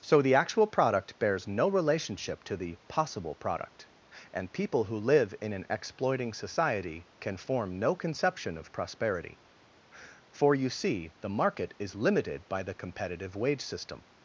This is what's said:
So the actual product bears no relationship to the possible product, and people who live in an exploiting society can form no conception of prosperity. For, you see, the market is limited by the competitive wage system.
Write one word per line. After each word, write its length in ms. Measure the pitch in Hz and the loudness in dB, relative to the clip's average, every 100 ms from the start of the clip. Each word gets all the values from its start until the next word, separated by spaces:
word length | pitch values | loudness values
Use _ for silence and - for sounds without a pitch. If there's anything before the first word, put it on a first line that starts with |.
So 200 | - 151 | 6 6
the 100 | 135 | 8
actual 320 | 131 170 - | 6 6 2
product 540 | 214 - 131 101 - - | 4 4 4 4 -2 0
bears 280 | 107 95 101 | 2 2 0
no 200 | 101 175 | 2 2
relationship 760 | 196 156 160 - 98 - 80 | 4 2 0 -2 -8 -6 -8
to 120 | - 98 | -6 -6
the 220 | 90 85 - | -4 -8 -4
possible 480 | - 156 110 80 | -2 -2 -4 -8
product, 520 | 71 107 82 - - - - _ - - | -6 -4 -4 -6 -14 -20 -20 _ -20 -8
and 180 | - 92 | -6 -6
people 340 | - 202 131 | -4 0 0
who 120 | 101 110 | 0 -2
live 380 | 110 147 107 - | 4 6 4 -2
in 100 | 107 | -6
an 140 | 98 - | -6 -4
exploiting 640 | 107 - - 131 131 120 | -6 -6 -2 -2 0 -4
society 760 | - 101 - 156 107 87 80 - - | -6 -4 0 2 0 -4 -10 -14 -10
can 180 | 110 95 | -6 -6
form 400 | - 131 98 92 | -2 -2 0 0
no 180 | 117 | 0
conception 640 | 139 170 151 185 - 104 82 | 0 -4 0 -2 0 -8 -8
of 140 | 78 | -10
prosperity. 720 | - 90 - 113 90 78 78 - - - - _ - - - _ | -8 -8 -2 -2 -2 -6 -18 -20 -20 -20 -20 _ -20 -20 -20 _
For, 240 | - 143 139 | 2 4 6
you 140 | 131 | 2
see, 440 | - 202 104 82 - | 0 -2 -2 -6 -8
the 100 | 101 | -4
market 420 | 104 190 - 90 - | 0 0 0 -8 -6
is 160 | 101 | -8
limited 540 | 101 151 196 85 71 - | 0 2 2 0 -8 -6
by 160 | 95 | -6
the 100 | 92 | -6
competitive 640 | 92 90 90 92 87 95 98 | -8 -10 -6 -6 -6 -8 -2
wage 240 | 127 143 | -2 -2
system. 460 | - 92 - 69 - _ | -6 -10 -10 -14 -18 _